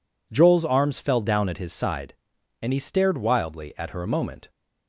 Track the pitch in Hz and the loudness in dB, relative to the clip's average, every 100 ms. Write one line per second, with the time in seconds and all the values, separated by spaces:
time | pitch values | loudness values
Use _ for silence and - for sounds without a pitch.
0 | _ _ _ 110 175 180 156 131 143 135 | _ _ _ 4 6 6 2 2 2 -2
1 | - 123 107 104 98 85 90 - 113 76 | 0 0 2 0 0 -4 -4 -2 -2 -4
2 | 69 - _ _ _ _ 120 135 - 185 | -8 -16 _ _ _ _ -4 -2 0 0
3 | 190 156 107 123 82 80 76 - 82 90 | 0 0 0 0 -2 -8 -12 -10 -8 -6
4 | 92 156 104 - - _ _ _ | -4 -2 -4 -8 -20 _ _ _